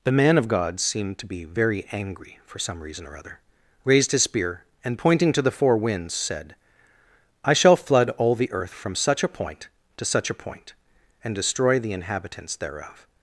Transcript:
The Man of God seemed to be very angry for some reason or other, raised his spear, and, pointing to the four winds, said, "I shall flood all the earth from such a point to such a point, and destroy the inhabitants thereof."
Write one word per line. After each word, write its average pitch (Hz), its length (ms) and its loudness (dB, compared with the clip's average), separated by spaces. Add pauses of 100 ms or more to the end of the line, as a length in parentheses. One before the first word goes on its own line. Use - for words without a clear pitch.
The 127 80 0
Man 143 280 6
of 117 80 0
God 90 320 -2
seemed 98 400 -4
to - 80 -14
be 90 160 -10
very 104 480 -2
angry 98 520 -10
for - 140 -18
some 85 240 -8
reason 78 240 -12
or 73 100 -16
other, - 240 -18 (440)
raised 135 280 4
his 135 120 2
spear, 90 400 -4 (180)
and, 120 160 -6
pointing 165 380 4
to 147 80 2
the 135 100 2
four 131 240 4
winds, 104 380 -2
said, 76 420 -8 (880)
"I 147 120 4
shall 180 200 8
flood 123 360 2
all 120 240 2
the 113 160 -2
earth 92 240 -6
from 92 240 -8
such - 260 0
a - 60 0
point - 400 -10 (280)
to - 80 -10
such - 260 0
a - 40 -4
point, - 400 -14 (480)
and 117 100 -6
destroy 127 460 0
the 113 140 -4
inhabitants 92 640 -8
thereof." 73 500 -12 (160)